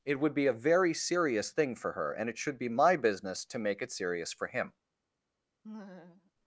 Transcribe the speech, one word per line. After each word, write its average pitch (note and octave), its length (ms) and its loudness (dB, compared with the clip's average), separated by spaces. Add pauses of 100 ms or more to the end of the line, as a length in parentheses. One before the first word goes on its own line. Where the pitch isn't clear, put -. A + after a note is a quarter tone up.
It C#3+ 160 -2
would D3 140 2
be C#3 140 2
a B2+ 60 4
very E3 400 4
serious D3+ 580 0
thing C3+ 240 0
for - 160 -4
her, D#2 200 -2
and A2 180 -4
it A2+ 80 -8
should C#3 200 -6
be B2 120 -4
my C#3+ 260 6
business G2 500 0
to - 140 -8
make G#2 220 -2
it - 100 -8
serious F2 420 -4
for - 140 -6
him. - 260 -4 (1700)